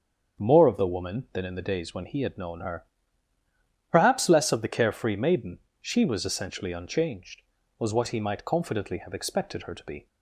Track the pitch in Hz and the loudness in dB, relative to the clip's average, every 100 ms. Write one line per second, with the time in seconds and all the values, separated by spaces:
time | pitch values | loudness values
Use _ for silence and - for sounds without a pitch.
0 | _ _ _ _ 107 156 151 101 95 90 | _ _ _ _ 6 8 8 4 -2 -2
1 | 90 107 127 - 92 92 90 92 85 98 | -6 -8 -6 -8 -6 -6 -4 -4 -4 -10
2 | 90 143 113 - 87 85 90 85 _ _ | -8 -4 -6 -6 -10 -8 -8 -10 _ _
3 | _ _ _ _ _ _ _ _ _ 170 | _ _ _ _ _ _ _ _ _ 6
4 | 214 247 - 160 - 123 110 - 113 - | 6 4 6 6 6 -2 -2 2 0 2
5 | 117 98 139 175 92 87 _ _ - 240 | -2 0 2 0 -2 -14 _ _ -4 0
6 | 208 98 95 - 92 - 92 87 87 - | 2 0 -2 -4 -6 -6 -6 -6 -4 -2
7 | 165 98 - - _ _ _ _ 113 113 | -2 -4 -14 -20 _ _ _ _ 0 0
8 | 117 113 104 101 - 170 170 110 98 90 | 0 -2 -4 -4 -2 -2 -2 -4 -4 -8
9 | 92 95 - 202 - - - 82 - 73 | -8 -8 -4 -4 -4 -10 -10 -12 -12 -14
10 | _ _ | _ _